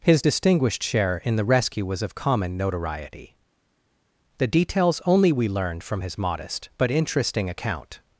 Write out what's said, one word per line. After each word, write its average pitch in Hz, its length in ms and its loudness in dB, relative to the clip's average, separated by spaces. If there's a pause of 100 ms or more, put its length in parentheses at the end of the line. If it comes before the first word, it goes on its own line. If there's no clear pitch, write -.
His 160 200 4
distinguished 156 600 2
share 92 440 0
in 113 120 0
the 107 80 0
rescue 113 420 0
was 92 160 -4
of 101 120 -6
common 95 440 -2
notoriety; 82 760 -6 (1000)
the - 100 0
details 175 600 2
only 185 260 6
we 120 160 2
learned 92 340 -2
from 95 200 -4
his 92 180 -6
modest 87 580 -6
but 123 140 0
interesting 127 580 -2
account. - 520 -8 (200)